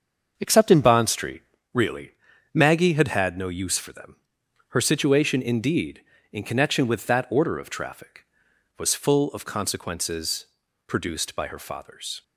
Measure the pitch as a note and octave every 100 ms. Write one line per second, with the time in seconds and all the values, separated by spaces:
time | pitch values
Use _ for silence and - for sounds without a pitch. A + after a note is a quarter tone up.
0 | _ _ _ _ - A3 G#3+ E3 B2 A#2
1 | A2 - C2+ B1+ _ _ _ B2 G#2 C#2+
2 | C#2+ _ _ _ _ - D3 E3 F3+ D3+
3 | A#2 G2+ F#2 F2+ F#2 F2+ F#2 - - -
4 | - - _ _ _ _ _ C3 - D3+
5 | C#3+ C#3 D3+ C3 A#2+ A#2+ A#2+ E3 D2+ -
6 | _ _ _ G#2 - A#2 D3+ - B2 A2+
7 | - B2 - A#2 D#3+ D#2+ C#2+ - C2+ C#2
8 | - - _ _ _ _ _ _ - -
9 | - C#3+ C#3+ G2+ - G#2+ G2 - - E2+
10 | - E2 D#2+ - - _ _ _ _ G#2+
11 | F2+ D#2 - - D2+ D2+ - C#2 - -
12 | - - _